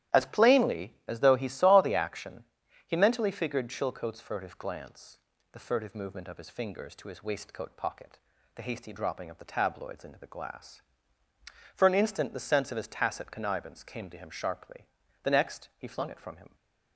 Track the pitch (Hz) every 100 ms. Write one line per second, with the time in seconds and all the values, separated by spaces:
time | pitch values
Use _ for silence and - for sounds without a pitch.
0 | _ 175 - - 233 269 160 82 95 _
1 | - 113 139 127 131 - 185 196 147 95
2 | 82 - - - - _ _ - _ 170
3 | 208 240 208 196 147 143 120 - 135 -
4 | 113 104 - 104 92 - 98 87 69 -
5 | - - _ _ _ 113 - 120 107 107
6 | 98 95 90 85 82 - 110 82 71 -
7 | 104 90 107 98 - - 80 - 80 -
8 | - - _ _ _ - 113 120 - 104
9 | 101 85 85 82 85 - 98 - - -
10 | 76 71 - 85 76 - - - _ _
11 | _ _ _ _ - - - - 190 185
12 | 214 185 131 127 - 143 135 117 104 -
13 | 117 - - - 107 95 80 71 - 120
14 | 92 87 85 - 98 90 - - - _
15 | _ _ 139 139 - - - _ 120 -
16 | - - - 87 87 _ _ _ _